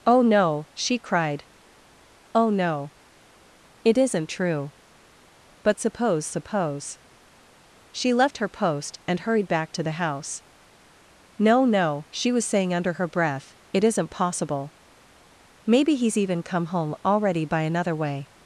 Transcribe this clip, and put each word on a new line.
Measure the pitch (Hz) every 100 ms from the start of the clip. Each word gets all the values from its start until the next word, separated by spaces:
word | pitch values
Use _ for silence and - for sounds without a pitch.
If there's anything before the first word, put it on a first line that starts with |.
"Oh, | - 254
no," | 240 208 175 151 156
she | - - 240
cried. | - 180 156 143 - - - - _ - _ - _
"Oh, | 226 226
no. | 202 175 147 143 - - _ _ _ - _ - _
It | 226 226
isn't | 262 180 160
true. | - 180 151 139 _ _ - - - - _ - -
But | 214 202
suppose | 226 - 233 160
suppose." | - 175 - 208 160 143 - - - - - - - - - - -
She | - 254
left | 240 277 -
her | 202
post | - 190 143 - - -
and | 180
hurried | 226 226 185
back | 165 160
to | -
the | 160
house. | 156 165 139 - - - _ - _ _ _ _ _ - -
"No, | 214 247
no," | 262 202 165 143 -
she | - 240
was | 247
saying | - 208 185
under | 175 180
her | 165 175
breath, | 180 160 135 - - -
"it | 196
isn't | 220 214 165
possible. | - 180 - 160 143 143 - - - - - _ - _ _
Maybe | - 240 294
he's | 277 233 214
even | 190 170
come | - 180 165
home | 180 156 -
already | 190 208 208 170
by | 156 165
another | 156 170 175
way. | 156 151 139 139 -